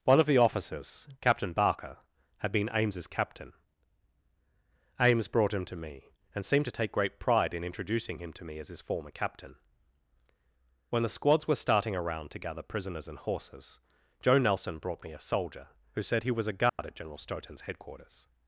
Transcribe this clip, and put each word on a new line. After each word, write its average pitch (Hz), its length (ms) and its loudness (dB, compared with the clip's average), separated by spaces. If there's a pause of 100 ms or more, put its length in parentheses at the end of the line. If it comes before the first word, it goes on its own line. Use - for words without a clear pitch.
One 135 160 8
of 151 60 6
the 139 140 6
officers, 98 680 2 (140)
Captain 107 320 2
Barker, 87 440 2 (400)
had 101 140 -2
been 104 220 0
Ames's 107 320 0
captain. - 480 -6 (1500)
Ames 120 280 6
brought 104 260 4
him 95 120 -2
to - 100 -10
me 78 300 -10 (280)
and 101 100 -4
seemed 143 220 2
to 127 60 -6
take 113 200 -2
great 101 280 0
pride 98 340 2
in 85 100 -4
introducing 90 540 -4
him 80 160 -10
to - 120 -14
me 78 120 -8
as 78 120 -10
his 85 120 -10
former 78 300 -6
captain. - 460 -8 (1300)
When 117 140 2
the 113 60 0
squads 147 380 4
were 151 80 4
starting 107 400 2
around 82 360 -4
to - 80 -10
gather 80 240 -8
prisoners 90 480 -6
and 76 80 -12
horses, - 600 -8 (440)
Joe 131 160 6
Nelson 98 400 0
brought 87 260 -8
me 98 80 -10
a 78 80 -14
soldier 87 480 -2 (240)
who 113 100 -4
said 117 220 0
he 123 80 -2
was 113 160 0
a 107 60 -2
guard 120 340 0
at 80 80 -12
General 78 240 -10
Stoughton's - 440 -10
headquarters. - 680 -14 (200)